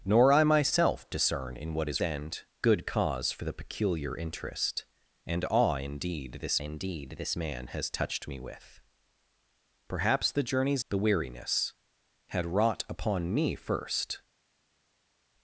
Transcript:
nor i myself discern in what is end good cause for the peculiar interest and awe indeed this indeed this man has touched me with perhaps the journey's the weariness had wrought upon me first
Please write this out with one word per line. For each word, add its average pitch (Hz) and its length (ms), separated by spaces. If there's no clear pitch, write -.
nor 120 300
i 151 100
myself 151 680
discern 67 460
in 80 180
what 78 160
is 73 140
end 78 420
good 104 240
cause 73 460
for - 120
the 78 100
peculiar 85 600
interest - 680
and 85 240
awe 104 260
indeed 71 680
this - 180
indeed 76 600
this 82 160
man 69 340
has 76 220
touched - 380
me 71 100
with - 420
perhaps 104 440
the 143 120
journey's 131 460
the 101 80
weariness 80 760
had 87 180
wrought 104 420
upon 92 440
me 127 220
first - 680